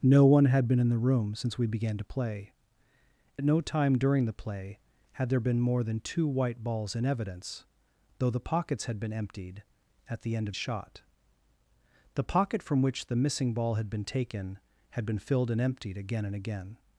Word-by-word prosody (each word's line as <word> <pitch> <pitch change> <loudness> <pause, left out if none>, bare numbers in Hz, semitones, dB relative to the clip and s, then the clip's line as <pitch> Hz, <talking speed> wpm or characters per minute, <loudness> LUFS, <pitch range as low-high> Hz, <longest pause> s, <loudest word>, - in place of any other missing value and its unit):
No 140 +1 +10
one 145 +1 +9
had 135 -2 +5
been 125 0 +4
in 120 -1 +4
the 120 - +3
room 115 -3 +2
since 115 0 -4
we 120 - +2
began 110 -1 -2
to - - -5
play, 105 -4 -5 0.8
at 140 - -6
no 150 +3 +5
time 145 -5 +2
during 135 0 +3
the 110 - -1
play 100 -1 -9 0.3
had 130 - -2
there 130 0 +2
been 120 +1 +1
more 125 0 +2
than 110 0 -3
two 165 +8 -1
white 125 -5 -1
balls 110 -3 -3
in 115 - -1
evidence, 110 -9 -4 0.5
though 125 -1 +2
the 125 +1 -2
pockets 160 +2 -2
had 115 -4 -5
been 110 0 -4
emptied 100 -2 -8 0.5
at 115 - -7
the 115 -1 -3
end 110 -2 -2
of 100 - -6
shot. - - -6 1.1
The - - -1
pocket 195 +3 +1
from 140 -4 +2
which 130 -1 0
the 120 - -1
missing 130 -2 +1
ball 115 0 0
had 110 -1 -3
been 105 -1 -5
taken 100 -5 -5 0.3
had 120 - -4
been 105 -1 -2
filled 125 +2 0
and 115 - 0
emptied 125 -6 -2
again 105 +2 -4
and 100 0 -5
again. 100 +1 -8
120 Hz, 200 wpm, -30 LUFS, 105-130 Hz, 1.1 s, No